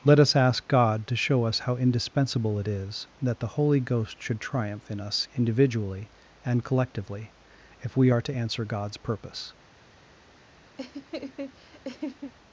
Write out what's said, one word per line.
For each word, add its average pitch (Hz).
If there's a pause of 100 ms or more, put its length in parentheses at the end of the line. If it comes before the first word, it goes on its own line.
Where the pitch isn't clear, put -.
Let 143
us 147
ask 127
God 110
to 123
show 123
us 113
how 127
indispensable 120
it 101
is 101 (140)
that 123
the 110
Holy 147
Ghost 120
should 113
triumph 104
in 104
us 104 (100)
individually 113 (340)
and 123
collectively 113 (480)
if -
we 127
are 120
to 139
answer 117
God's 104
purpose. - (3000)